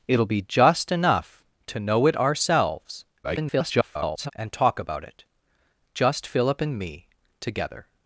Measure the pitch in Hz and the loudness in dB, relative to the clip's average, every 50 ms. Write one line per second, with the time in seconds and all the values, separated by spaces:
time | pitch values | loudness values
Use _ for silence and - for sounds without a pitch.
0 | _ - 127 120 113 104 110 104 95 - - 127 127 147 170 - - - 180 170 | _ 0 2 2 2 2 0 -4 -2 -2 4 6 6 6 6 2 -4 -4 -2 0
1 | 175 170 117 90 - - - _ _ _ _ _ _ - - 113 101 101 107 117 | 2 2 2 2 0 -6 -20 _ _ _ _ _ _ -10 -8 -6 -2 2 2 4
2 | 131 156 156 - 123 139 151 - - - 170 147 101 78 78 - _ - - - | 4 4 4 2 0 0 0 0 0 2 2 2 2 0 -2 -8 _ -18 -20 -20
3 | - _ _ _ - - - 156 156 147 - 135 - - - - - - _ 73 | -20 _ _ _ -6 -4 -4 -2 -2 -2 -2 -2 -2 0 0 0 0 0 _ -4
4 | 78 78 78 - - 143 _ - 110 107 - - 131 120 - - 90 - 78 73 | -4 -4 -4 -6 -10 -12 _ -8 -10 -10 -2 2 2 2 2 0 -8 -6 -8 -8
5 | 78 - _ - - _ _ _ _ _ _ _ _ _ _ _ _ _ _ - | -8 -12 _ -20 -20 _ _ _ _ _ _ _ _ _ _ _ _ _ _ 0
6 | 127 131 147 - - - - 131 120 131 139 - 156 151 135 104 92 82 76 - | 2 2 2 0 -10 -2 0 0 2 2 0 -2 -2 -4 -2 -4 -6 -6 -8 -12
7 | _ _ _ _ _ _ _ _ - 120 104 98 82 73 60 - - _ _ _ | _ _ _ _ _ _ _ _ -10 -6 -4 -4 -6 -6 -8 -14 -18 _ _ _
8 | _ | _